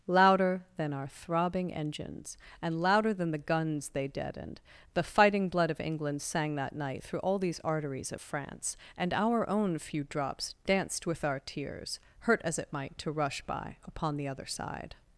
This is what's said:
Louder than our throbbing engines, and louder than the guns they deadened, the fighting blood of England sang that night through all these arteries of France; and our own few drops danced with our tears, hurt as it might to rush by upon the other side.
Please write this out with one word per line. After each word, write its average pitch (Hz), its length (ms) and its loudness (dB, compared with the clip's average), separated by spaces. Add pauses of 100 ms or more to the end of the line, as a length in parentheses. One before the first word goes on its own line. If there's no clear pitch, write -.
Louder 185 560 6 (140)
than 147 160 -2
our 139 140 -6
throbbing 175 640 0
engines, - 640 -6 (240)
and 165 220 -2
louder 214 320 6
than 180 160 0
the 156 80 0
guns 156 540 0
they 139 160 -2
deadened, - 520 -6 (360)
the 175 80 2
fighting 202 440 6
blood 170 220 2
of 156 100 -2
England 147 440 -2
sang 151 320 0
that 139 200 -4
night 139 280 -4
through - 160 -6
all 190 180 2
these 180 260 0
arteries 147 480 -2
of - 100 -6
France; - 580 -6 (200)
and 180 160 0
our 226 360 4
own 196 280 2
few 147 280 -4
drops - 500 -4 (100)
danced - 400 0
with 160 200 -2
our 139 140 0
tears, - 600 -8 (200)
hurt 226 260 4
as 160 120 0
it - 140 -6
might 139 260 -6
to - 140 -4
rush 147 300 -2
by - 340 -6 (100)
upon 151 300 -2
the 143 120 -4
other 135 180 -8
side. - 500 -8 (240)